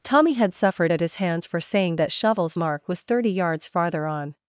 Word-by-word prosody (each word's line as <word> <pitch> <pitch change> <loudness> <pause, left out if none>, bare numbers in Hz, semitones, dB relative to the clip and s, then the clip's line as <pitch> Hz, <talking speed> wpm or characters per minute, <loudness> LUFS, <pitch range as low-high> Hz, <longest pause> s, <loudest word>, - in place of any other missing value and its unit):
Tommy 305 +4 +5
had 215 -8 +1
suffered 180 -4 +2
at 170 0 +1
his 165 -1 -1
hands 170 -3 -2
for 170 - -4
saying 180 -1 0
that 155 -3 +1
Shovel's 180 -7 +1
mark 155 -2 -3
was 180 -1 -2
thirty 235 -2 +1
yards 170 -4 -1
farther 170 -3 -2
on. 150 -1 -6
175 Hz, 210 wpm, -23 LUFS, 165-200 Hz, -, Tommy